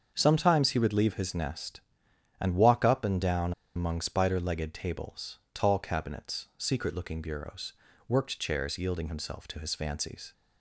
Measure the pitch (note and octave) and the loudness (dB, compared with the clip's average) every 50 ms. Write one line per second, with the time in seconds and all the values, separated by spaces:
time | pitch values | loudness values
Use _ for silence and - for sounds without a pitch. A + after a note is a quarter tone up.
0 | _ _ _ - - D3+ D#3 D#3 - F3+ E3+ D3+ C#3 - - B2+ A#2 G#2+ G#2 G#2 | _ _ _ 2 4 4 4 6 6 6 6 6 4 4 2 2 2 4 4 4
1 | G#2+ G#2+ - - F#2+ F2+ - F2 D#2+ C#2 D#2+ - - - - - _ _ _ _ | 2 2 2 0 -4 -4 -2 -2 -2 -4 -4 -8 -12 -14 -14 -16 _ _ _ _
2 | _ _ _ _ _ _ _ _ - F#2+ F2 F2+ G#2+ A#2 A#2 - - A#2 C3 - | _ _ _ _ _ _ _ _ -2 0 4 6 8 8 8 6 4 4 4 2
3 | - G2+ G2 F#2 F2+ F2+ F2 F2 F2 F2 F2+ _ _ _ _ F2 F2 E2+ E2 E2+ | 0 0 0 2 2 0 0 0 0 -2 -4 _ _ _ _ -4 -2 -2 -2 -2
4 | - - _ F#2+ F#2+ F#2 F#2 F2+ F2 F2+ E2+ D#2+ D#2+ D#2 - - - F2+ D#2+ - | -4 -2 _ 2 2 2 2 0 0 -2 -2 -2 -4 -6 -8 -8 -6 -6 -6 -6
5 | D2 - - - - - - _ _ _ _ - - G2+ G2+ F#2+ - - F2+ D#2+ | -8 -10 -12 -14 -14 -14 -16 _ _ _ _ 0 2 4 4 2 0 -2 -4 -4
6 | - C#2+ D2 - _ - - - - _ _ _ - - C#3 B2 - F2+ - F2 | -4 -4 -10 -10 _ -12 -12 -12 -12 _ _ _ -4 -2 -2 -2 -2 -4 -4 -4
7 | F2 - D#2+ D#2+ E2 D#2+ D2+ D2 D2 - - - - - - _ _ - - _ | -6 -4 -6 -6 -4 -6 -6 -6 -8 -10 -12 -12 -14 -14 -14 _ _ -20 -20 _
8 | _ - A#2 C3+ C3+ - - - - - D#2 C#2 C#2 C#2+ - - F2+ F#2 F2+ E2+ | _ 0 0 0 0 -2 -8 -8 -4 -2 -2 -2 -2 -4 -4 -4 -2 -2 -2 -2
9 | E2 D#2 D#2+ D2 - - D2 D2 - - - D#2 D#2 D#2 - - D#2 D2+ D2 - | -4 -4 -6 -6 -6 -8 -10 -10 -10 -12 -12 -8 -8 -8 -6 -4 -4 -4 -4 -6
10 | - - - - - - _ _ _ _ _ _ | -6 -10 -10 -14 -16 -18 _ _ _ _ _ _